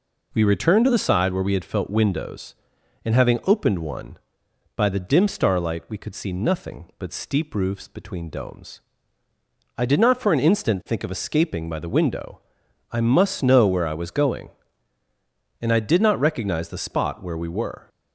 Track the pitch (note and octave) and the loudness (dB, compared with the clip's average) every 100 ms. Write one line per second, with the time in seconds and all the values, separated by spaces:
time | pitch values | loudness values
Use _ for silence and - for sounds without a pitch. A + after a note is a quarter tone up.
0 | _ _ _ A#2 G#2 G2+ - G3+ A#3+ A#3 | _ _ _ 2 2 4 4 4 4 2
1 | - G2 F#2 F#2 F#2+ G2 - G#2+ - A2 | 2 2 2 0 0 -2 -2 -4 0 2
2 | G#2+ E2 G#1 - - _ _ _ _ _ | 2 0 -6 -12 -16 _ _ _ _ _
3 | A2+ A#2 B2 A#2 - G#3 B2+ F#2 D#2+ A1+ | 0 2 4 2 2 2 2 0 -4 -8
4 | A1+ E2+ _ _ _ _ _ - G#2 F#2+ | -10 -16 _ _ _ _ _ -2 -2 -2
5 | F#2 D3 G3+ - A2+ F#2 E2+ E2 - A2 | 0 2 2 2 2 2 0 -4 -6 -10
6 | - - G2+ F2+ B2 F#3 - A1+ E2 _ | -10 -8 -6 -2 -2 -2 -6 -12 -16 _
7 | F2+ - - C#3+ D#3+ G#2 F#2+ G2 - - | -10 -10 -4 -4 -2 -2 -2 -4 -10 -14
8 | - F2+ E2 C#2+ A1 G1+ - - _ _ | -10 -8 -6 -8 -10 -12 -18 -20 _ _
9 | _ _ _ _ _ _ _ - B2 D3+ | _ _ _ _ _ _ _ -6 0 4
10 | A#3 B3 G#3+ D3+ D3 G3+ - F#2+ - A2+ | 4 2 2 4 4 2 0 -2 -2 -4
11 | F#2 F2+ - D3 E3 E2+ E2 D#2+ E2 B2 | -4 -6 -2 -2 0 -2 -4 -6 -2 0
12 | D#3 E2+ - - _ _ _ _ _ A#2+ | 0 -2 -10 -16 _ _ _ _ _ -2
13 | A#2 C#3+ G3 - B2+ C3 G#2 F#2 D#2+ D#2 | 2 4 2 0 4 6 6 2 -2 -4
14 | F2 - C#3+ C2 G1+ _ _ _ _ _ | -4 -2 -2 -2 -10 _ _ _ _ _
15 | _ _ _ _ _ _ A#2 A2+ G#2+ F3 | _ _ _ _ _ _ 0 0 2 2
16 | G#3+ E3 C#3+ - G2+ E2 E2+ F2 - D#3 | 4 2 0 0 -2 -2 -4 -8 -4 -2
17 | F2+ - F#2 E2 E2+ F2+ G#2+ - - _ | -2 -4 -6 -4 -4 -4 -6 -8 -18 _
18 | _ | _